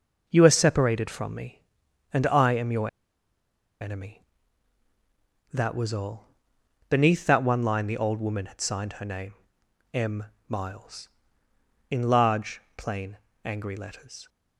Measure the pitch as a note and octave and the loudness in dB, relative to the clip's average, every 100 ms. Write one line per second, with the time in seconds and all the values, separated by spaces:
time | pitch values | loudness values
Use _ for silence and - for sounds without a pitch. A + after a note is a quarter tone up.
0 | _ _ _ E3 E3 - D#3 D3 B2+ A2+ | _ _ _ 8 8 8 4 4 0 0
1 | A2 - G#2+ A2 A#2+ - _ _ _ _ | -4 -8 -10 -8 -12 -16 _ _ _ _
2 | _ C3+ C3 C#3+ B2+ A#2+ A#2+ A2+ G#2+ _ | _ 0 4 4 4 2 -2 -2 -4 _
3 | _ _ _ _ _ _ _ _ G#2 G2 | _ _ _ _ _ _ _ _ -10 -10
4 | G2 - _ _ _ _ _ _ _ _ | -12 -18 _ _ _ _ _ _ _ _
5 | _ _ _ _ _ B2+ A#2 A#2+ A2+ G#2+ | _ _ _ _ _ -4 -4 -2 -4 -4
6 | G2 A2 _ _ _ _ _ _ _ C#3 | -8 -12 _ _ _ _ _ _ _ 4
7 | D3+ F3 - C3 B2+ A#2+ A#2 G#2+ G#2 A2+ | 4 2 2 2 2 0 0 0 -2 -2
8 | A2 A2 G#2+ G#2 F#2+ - - G2 G#2 - | -2 -2 -4 -6 -8 -10 -6 -6 -8 -10
9 | G2+ F#2+ G2 - _ _ _ _ _ C3 | -10 -10 -12 -16 _ _ _ _ _ -4
10 | A2 G#2 G#2+ _ _ G#2 F#2+ F#2+ - - | -2 -4 -10 _ _ -6 -6 -10 -18 -20
11 | - _ _ _ _ _ _ _ _ C3 | -20 _ _ _ _ _ _ _ _ -2
12 | A#2+ A#2+ A#2 G#2+ - - _ - - G2+ | 4 6 6 2 -6 -16 _ -12 -8 -8
13 | F#2+ G2+ _ _ A#2 G#2 G2+ G2 G2+ - | -8 -14 _ _ -8 -8 -8 -8 -12 -16
14 | - - - _ _ | -20 -20 -20 _ _